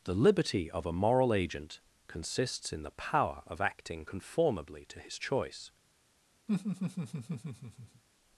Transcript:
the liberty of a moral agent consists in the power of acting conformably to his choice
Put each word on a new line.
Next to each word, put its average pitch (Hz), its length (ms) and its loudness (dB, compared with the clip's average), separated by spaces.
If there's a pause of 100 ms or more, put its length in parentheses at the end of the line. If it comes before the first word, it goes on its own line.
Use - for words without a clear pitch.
the 90 120 0
liberty 117 560 4
of 87 160 -2
a 85 60 0
moral 117 380 4
agent 80 480 0 (280)
consists - 680 -4
in 80 80 -6
the 73 100 -8
power 92 540 0
of 87 160 -6
acting 85 440 -4
conformably 90 840 0
to - 160 -14
his - 180 -12
choice - 520 -4 (2750)